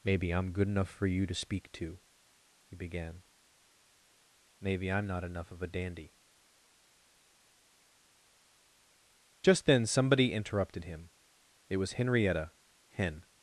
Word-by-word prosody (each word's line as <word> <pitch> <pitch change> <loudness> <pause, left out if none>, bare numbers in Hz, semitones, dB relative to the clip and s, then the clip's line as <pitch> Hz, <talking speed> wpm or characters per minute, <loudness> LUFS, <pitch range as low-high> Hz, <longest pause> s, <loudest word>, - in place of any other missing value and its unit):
"Maybe 95 -2 +1
I'm 90 +1 -1
good 100 +2 +1
enough 95 -2 0
for 100 - -2
you 95 +1 +1
to 90 - -6
speak 95 +2 -5
to," 85 +2 -9 0.7
he - - -17
began. 85 0 -9 1.4
"Maybe 95 -1 -2
I'm 100 +1 0
not 90 -2 -4
enough 90 0 -9
of 90 0 -16
a 90 - -4
dandy" 90 -4 -8 3.3
Just 190 -2 +7
then 130 -7 +7
somebody 130 +1 +5
interrupted 100 -5 -3
him. 85 -1 -13 0.6
It 95 - -1
was 95 0 -2
Henrietta 105 -11 +2 0.4
Hen. 85 -5 -4
95 Hz, 120 wpm, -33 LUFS, 90-100 Hz, 3.3 s, Just